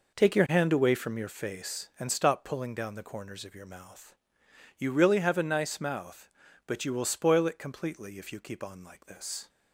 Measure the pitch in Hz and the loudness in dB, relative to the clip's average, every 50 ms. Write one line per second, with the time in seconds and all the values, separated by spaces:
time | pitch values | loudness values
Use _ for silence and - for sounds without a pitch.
0 | _ _ _ - 214 202 - 208 175 - 156 180 170 165 156 139 131 127 127 - | _ _ _ 4 4 6 6 6 4 6 6 2 4 4 4 6 6 4 4 2
1 | - 120 113 113 107 101 - - - 104 98 92 87 - - - - _ _ - | 0 -6 -6 -6 -8 -8 -8 -8 -8 -8 -8 -8 -10 -10 -10 -10 -12 _ _ -10
2 | 127 123 - - - 147 131 - _ - 151 131 127 120 117 110 113 110 104 110 | -6 -6 -2 2 4 4 4 2 _ -8 -6 -6 -6 -8 -6 -6 -8 -8 -8 -12
3 | 104 - - 107 101 98 98 98 101 98 95 98 98 95 92 90 92 95 95 - | -14 -12 -12 -12 -12 -12 -14 -14 -14 -16 -16 -16 -16 -16 -16 -16 -18 -20 -20 -20
4 | - - _ _ _ _ _ _ _ _ _ - - - _ _ 135 131 131 147 | -20 -20 _ _ _ _ _ _ _ _ _ -20 -20 -20 _ _ -4 -2 4 6
5 | 170 185 208 208 170 175 175 180 165 156 156 151 151 - - - 147 143 139 107 | 6 6 6 4 2 2 0 0 0 0 0 0 0 -2 -6 -6 -6 -6 -6 -6
6 | 87 85 - - - _ _ _ _ - _ _ _ - 120 117 - 139 123 123 | -10 -12 -18 -20 -20 _ _ _ _ -20 _ _ _ -8 -6 -4 -2 -2 -2 -2
7 | 123 - - - - 165 160 165 165 165 - - - 143 - - - 160 151 - | -2 -2 -4 2 4 4 6 6 4 0 -4 -6 -12 -12 -10 -8 -8 -8 -8 -8
8 | 107 101 101 98 92 - - 104 - - 113 92 - 98 95 92 90 85 - _ | -14 -12 -12 -12 -12 -12 -12 -14 -10 -10 -10 -10 -10 -12 -12 -16 -18 -20 -20 _
9 | _ - 95 - - - - - - _ _ _ _ _ | _ -20 -18 -14 -10 -10 -10 -10 -12 _ _ _ _ _